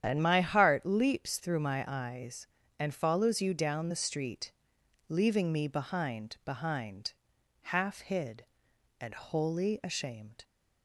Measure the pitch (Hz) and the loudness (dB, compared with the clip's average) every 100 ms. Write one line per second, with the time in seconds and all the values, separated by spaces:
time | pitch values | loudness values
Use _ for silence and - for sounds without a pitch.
0 | 104 143 165 180 170 208 185 143 170 202 | 0 2 4 4 4 6 8 6 2 2
1 | 269 262 - - - 165 147 135 127 135 | 2 0 -4 -6 -2 0 0 -2 -2 -6
2 | 120 123 120 - - _ _ _ 147 - | -6 -8 -10 -12 -18 _ _ _ -4 0
3 | 160 175 226 220 190 170 156 151 170 170 | 2 4 4 2 0 0 0 0 -2 -2
4 | - 147 131 101 - _ _ _ _ _ | -4 -4 -6 -6 -12 _ _ _ _ _
5 | _ 165 220 208 170 156 147 143 131 180 | _ 2 4 4 2 0 0 -2 -2 -2
6 | 151 110 107 - - 123 165 147 110 98 | -2 -4 -10 -10 -8 -6 -4 -4 -6 -8
7 | - _ _ _ _ _ - 175 196 - | -10 _ _ _ _ _ -2 -2 -2 -6
8 | - 190 135 110 - _ _ _ _ _ | -4 -4 -4 -10 -18 _ _ _ _ _
9 | 120 - - 160 160 165 196 214 170 - | -12 -12 -4 0 0 0 0 -2 -4 -6
10 | 139 113 107 113 - _ _ _ | -6 -10 -16 -20 -20 _ _ _